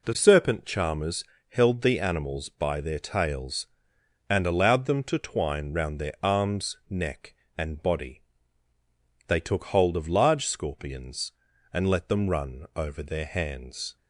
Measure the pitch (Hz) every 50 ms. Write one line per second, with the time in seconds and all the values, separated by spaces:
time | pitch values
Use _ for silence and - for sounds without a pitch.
0 | _ - 117 - - 208 202 175 - - 113 - - - - 104 87 80 78 76
1 | 76 82 85 - - _ _ _ _ _ - - 123 120 123 120 - 127 127 80
2 | 98 92 85 80 73 69 69 69 69 - _ _ 78 73 73 73 71 80 78 71
3 | - - - 104 87 78 71 67 65 65 65 - - _ _ _ _ _ _ _
4 | _ _ _ _ _ _ 101 98 90 87 85 87 95 110 123 127 131 - 143 139
5 | 131 - - 156 - - - 110 87 76 73 76 73 73 76 82 80 76 76 73
6 | 76 73 - _ - 98 98 101 101 101 101 98 - - - _ _ _ 95 90
7 | 85 73 - _ - - _ _ _ _ _ - 80 80 78 78 - 92 87 71
8 | 65 64 65 _ _ _ _ _ _ _ _ _ _ _ _ _ _ _ _ _
9 | _ _ _ _ _ - 87 82 - - 101 90 - - - 98 92 87 85 87
10 | 78 80 85 98 123 151 160 143 135 - - - 80 76 67 _ - 69 67 65
11 | 64 65 65 - - - _ _ _ _ _ _ _ _ - 87 95 95 95 87
12 | - - 107 104 101 95 87 76 71 67 64 65 78 - _ - 78 76 71 -
13 | 73 73 80 78 78 - - 92 82 73 69 65 64 64 - - - - - _
14 | _